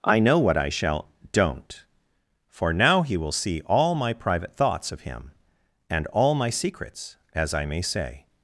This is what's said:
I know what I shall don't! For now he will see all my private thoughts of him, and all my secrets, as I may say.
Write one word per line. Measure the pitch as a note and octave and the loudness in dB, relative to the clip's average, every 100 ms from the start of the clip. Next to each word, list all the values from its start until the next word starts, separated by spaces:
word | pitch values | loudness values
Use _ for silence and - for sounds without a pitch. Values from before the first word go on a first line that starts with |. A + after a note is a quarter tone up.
I | A2 A2 | 4 4
know | A2+ E3 | 6 4
what | A2 D#2 | 4 2
I | C#2+ | 0
shall | - D#2+ D2+ - _ - | -2 -2 -2 -6 _ -2
don't! | - F2 C2 - - _ _ _ _ _ _ _ | 2 2 0 -14 -20 _ _ _ _ _ _ _
For | - E2+ | -4 -2
now | E2 C3 F#3 | 2 4 4
he | D3+ F#2 | 2 -2
will | D#2 | -2
see | - G#2 D#2+ | -4 -4 -4
all | - A2 E3 | 0 2 2
my | E3 A#2+ | 0 -4
private | A2+ G#2+ F2 F#2 - | -4 -2 -2 -4 -2
thoughts | C3+ E2+ - | -2 0 -8
of | - | -10
him, | - A#1+ C2 _ _ _ _ _ _ | -12 -12 -14 _ _ _ _ _ _
and | E2 D2+ | -4 0
all | G#2+ C3+ D3 | 2 2 2
my | A#2+ | -2
secrets, | - - - - - - - _ E2 | -2 -6 -6 -14 -14 -18 -20 _ -4
as | D#2 | -2
I | D#2 D2 | -2 -2
may | D#2+ | -4
say. | F2+ G2+ C2 C2 _ _ | -4 -4 -6 -10 _ _